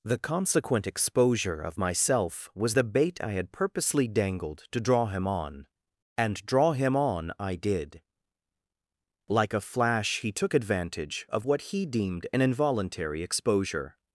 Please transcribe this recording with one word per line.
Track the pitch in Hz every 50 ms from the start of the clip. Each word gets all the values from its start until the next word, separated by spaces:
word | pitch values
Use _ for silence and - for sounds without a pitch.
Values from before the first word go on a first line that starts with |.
| _
The | 107 123
consequent | 110 - - 156 180 190 - - 160 - - 131 110 -
exposure | 98 - - - - _ 135 123 123 120 107 - 95 82 76
of | 78 82 -
myself | - 95 90 87 - - - 135 120 95 85 - - - - _
was | 92 110 120
the | 107 135 123
bait | 110 101 127 151 180 175 -
I | - 110
had | 101 95 90 -
purposely | - - 190 196 _ 180 - - - 147 127
dangled | 113 104 113 101 95 92 90 85 78 78 - - _
to | - 123
draw | 113 120 127 120 117
him | 104 98 95 92
on. | 98 98 87 78 73 71 71 71 _ _ _ _ _ _ _ _ _ _
And | - 117 107 101 - -
draw | - 127 131 151 165
him | 151 127 135 131 131
on | 139 143 135 98 85 80 82 -
I | - 101 95 92
did. | 82 - 104 98 87 73 73 - 82 _ _ _ _ _ _ _ _ _ _ _ _ _ _ _ _ _ _ _ _ _ _ _ _ _
Like | - 98 110 107 107
a | - 104
flash | - - - 123 120 117 117 110 104 - - -
he | - 110
took | 101 - 196 196 -
advantage | 139 113 98 104 90 87 85 - 87 78 73 - - - _
of | - 107 107
what | 131 143 143 - -
he | - 196 196
deemed | 151 120 113 101 95 90 85 - - -
an | 127
involuntary | 131 131 123 120 147 147 131 110 95 90 - - 82 76 76 78 85
exposure. | - - - _ 120 104 98 98 - - 78 67 69 - _ _ _